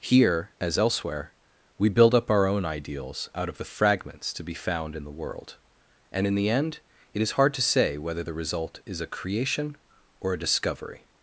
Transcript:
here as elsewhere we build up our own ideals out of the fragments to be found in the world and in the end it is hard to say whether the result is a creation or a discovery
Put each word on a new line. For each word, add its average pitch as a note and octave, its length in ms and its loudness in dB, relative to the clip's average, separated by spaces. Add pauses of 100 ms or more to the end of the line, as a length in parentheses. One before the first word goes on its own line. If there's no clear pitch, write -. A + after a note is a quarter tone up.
here F#2+ 460 4 (100)
as F2 200 0
elsewhere D2+ 540 -2 (440)
we G2+ 100 4
build A2+ 280 8
up A#2 160 2
our G2+ 160 4
own G2 180 0
ideals D2 720 -6
out F2 140 -4
of - 100 -14
the - 60 -6
fragments - 680 0
to - 100 -10
be E2 120 -8
found D#2+ 400 -4
in D#2 80 -8
the D2 160 -12
world A#1+ 380 -10 (540)
and G2 140 0
in G2+ 80 2
the G2+ 160 0
end C#3+ 300 -2 (340)
it G#2 80 -2
is A2 160 -2
hard C#3 160 4
to B2+ 80 -6
say E2 380 2
whether E2 240 -4
the E2 120 -6
result D#2+ 520 -4
is F2 160 -8
a E2 60 -4
creation C3+ 680 -4 (440)
or F#2+ 140 0
a E2+ 40 -6
discovery - 640 -4 (200)